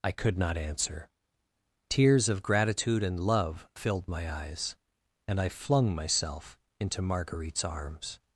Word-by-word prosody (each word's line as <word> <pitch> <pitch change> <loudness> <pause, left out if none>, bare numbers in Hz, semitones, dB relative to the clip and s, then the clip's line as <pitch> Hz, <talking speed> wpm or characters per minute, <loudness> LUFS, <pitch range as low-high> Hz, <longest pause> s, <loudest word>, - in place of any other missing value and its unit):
I - - +1
could 90 - 0
not 85 -3 0
answer. 75 -2 -3 0.8
Tears 135 -4 +7
of 100 -3 0
gratitude 110 +2 +2
and 90 -2 -2
love 90 -4 0
filled 95 -4 -3
my 85 -3 -5
eyes, 80 +1 -5 0.5
and 100 -2 0
I 95 - 0
flung 130 0 +2
myself 80 -1 -1 0.2
into 95 -2 -2
Marguerite's 90 -3 -3
arms. 80 -2 -8
90 Hz, 135 wpm, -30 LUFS, 80-105 Hz, 0.8 s, Tears